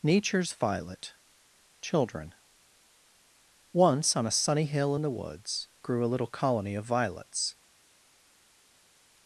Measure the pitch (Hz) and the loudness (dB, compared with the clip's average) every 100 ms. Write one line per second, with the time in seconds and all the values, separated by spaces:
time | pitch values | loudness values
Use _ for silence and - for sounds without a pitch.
0 | 151 196 - 185 175 - 113 92 85 92 | 4 4 4 -2 -2 0 0 0 -4 -12
1 | - - _ _ _ _ _ _ - 170 | -14 -18 _ _ _ _ _ _ 0 0
2 | 123 82 78 - _ _ _ _ _ _ | 0 -4 -12 -16 _ _ _ _ _ _
3 | _ _ _ _ _ _ _ 170 180 135 | _ _ _ _ _ _ _ 4 6 6
4 | - - 113 - - 147 151 147 143 143 | 2 0 0 0 0 0 0 0 0 0
5 | 151 117 85 76 - - - _ - 120 | -2 -4 -8 -10 -8 -8 -10 _ -2 0
6 | 120 127 117 - 139 117 98 101 113 120 | 2 0 -2 0 0 0 -2 -6 -2 0
7 | 113 82 - - - - _ _ _ _ | 0 -4 -10 -6 -6 -8 _ _ _ _
8 | _ _ _ _ _ _ _ _ _ _ | _ _ _ _ _ _ _ _ _ _
9 | _ _ | _ _